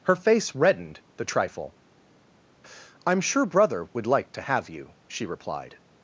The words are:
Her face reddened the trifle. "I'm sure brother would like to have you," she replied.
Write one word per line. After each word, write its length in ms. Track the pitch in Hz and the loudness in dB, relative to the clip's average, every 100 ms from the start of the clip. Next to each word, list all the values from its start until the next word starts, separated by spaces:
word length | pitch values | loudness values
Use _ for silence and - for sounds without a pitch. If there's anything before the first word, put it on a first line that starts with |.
Her 120 | - | 2
face 400 | 180 220 226 - | 2 4 2 2
reddened 460 | 131 170 123 82 78 _ - | 2 2 2 -6 -16 _ -10
the 80 | |
trifle. 500 | - 123 92 - 69 _ _ _ _ _ _ _ _ _ - - - _ | -4 -2 -2 -6 -12 _ _ _ _ _ _ _ _ _ -20 -20 -20 _
"I'm 160 | 170 190 | 0 0
sure 240 | 180 277 | 0 0
brother 440 | 233 175 208 98 82 | 2 4 4 0 -4
would 140 | 120 107 | -6 0
like 240 | 131 - | 0 0
to 80 | - | -12
have 300 | - 127 90 | -2 -2 -2
you," 240 | 82 - _ _ | -14 -16 _ _
she 180 | - | -10
replied. 540 | 98 82 - 73 64 - _ _ | -8 -8 -6 -8 -10 -20 _ _